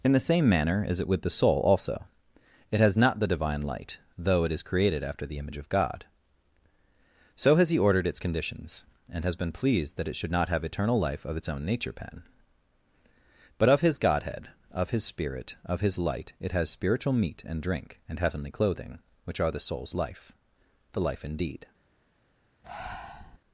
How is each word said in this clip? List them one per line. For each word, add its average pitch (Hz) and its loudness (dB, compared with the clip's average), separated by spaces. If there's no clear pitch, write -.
In 131 4
the 135 6
same 165 4
manner 87 4
is 87 -2
it 90 -2
with 92 2
the 90 -2
soul 82 4
also. - 2
It 107 0
has 104 6
not 117 4
the 107 0
divine 76 0
light, 67 -8
though 87 2
it 80 0
is 76 -4
created 90 0
after 71 -8
the 71 -8
image 71 -8
of 73 -12
God. 95 -2
So 147 4
has 170 4
He 165 2
ordered 92 4
its - -4
conditions, - -6
and 82 -6
has 90 0
been 87 -2
pleased 101 0
that 82 -2
it 78 -6
should - -4
not 87 2
have 80 0
eternal 107 0
life 73 -2
of 78 -4
its 80 -6
own 71 -6
nature; 117 -4
pen - -14
but 113 6
of 143 6
His 160 4
Godhead, - 0
of 90 -2
His 113 0
Spirit, 67 -6
of 87 -2
His 98 2
light, 78 -2
it 92 -4
has 87 0
spiritual 123 0
meat 107 0
and 80 -6
drink, 87 -6
and 82 -6
heavenly 76 -2
clothing, - -2
which - -8
are 82 2
the - -6
soul's - -6
life, - -6
the 101 -2
life 73 -2
indeed. 78 -6